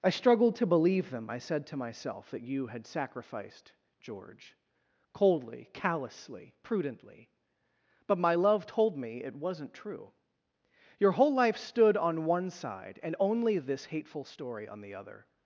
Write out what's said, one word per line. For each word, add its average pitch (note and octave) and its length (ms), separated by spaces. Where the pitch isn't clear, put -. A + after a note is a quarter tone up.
I F#3+ 60
struggled A#3 460
to A#3+ 100
believe F3 460
them, A2+ 180
I A#2 80
said D3 300
to D3 100
myself A#2 540
that B2 100
you C3 260
had A2 200
sacrificed A#2+ 840
George, - 580
coldly, C3 600
callously, C3 880
prudently, C#3 680
but G3 100
my E3+ 160
love F#3+ 320
told A3 320
me A#2+ 260
it C3+ 120
wasn't D3+ 380
true. D3+ 380
Your G3 140
whole C#4 220
life B3 240
stood A3 400
on E3 280
one F3 240
side G2+ 540
and E3 160
only A3 400
this C3+ 260
hateful D#3 380
story A#2 440
on G#2 140
the G2+ 140
other. G#2 320